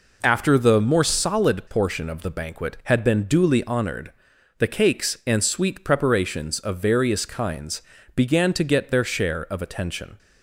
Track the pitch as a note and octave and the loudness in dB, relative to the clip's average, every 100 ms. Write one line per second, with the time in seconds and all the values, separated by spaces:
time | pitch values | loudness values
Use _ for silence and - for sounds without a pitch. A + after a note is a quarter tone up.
0 | _ _ B2+ A#2+ - C3+ A#2 A2 A2+ E3 | _ _ 2 2 4 4 6 4 4 2
1 | D#3 - F3 G#3+ F3+ F#2 - A2+ F#2+ - | 2 0 0 2 2 0 -4 -2 0 -2
2 | D#2+ D#2+ F#2 E2+ D#2+ D#2+ E2+ - - A#2+ | -8 -6 -8 -8 -10 -8 -8 -8 0 0
3 | A2+ G#2+ G2 D#3+ F3+ B2+ - A#2+ G2+ B1 | 2 0 2 2 4 2 0 -4 -4 -6
4 | - _ _ _ _ _ A2+ - G#3+ - | -14 _ _ _ _ _ -2 2 2 2
5 | - - - A2+ - - F#3 - - C#3 | -6 -6 -2 0 0 -2 -4 -4 -2 0
6 | C#3 A2 F2+ E2+ D#2 - G#2+ F#2 G#2 A#2+ | 2 2 0 -6 -8 -6 -6 -2 0 2
7 | B2+ G2+ - - G#2+ D#2 D2+ - _ - | 0 -2 -6 -6 -6 -6 -10 -12 _ -20
8 | - - B2+ D#3+ F3+ F3 D#3 C#3+ - B2+ | -6 -2 2 2 2 0 0 0 2 -2
9 | A#2+ - F#2 E2 - F#2 F2 - F2 - | -2 -2 -2 -4 -8 -8 -8 -6 -8 -8
10 | - - _ _ | -14 -18 _ _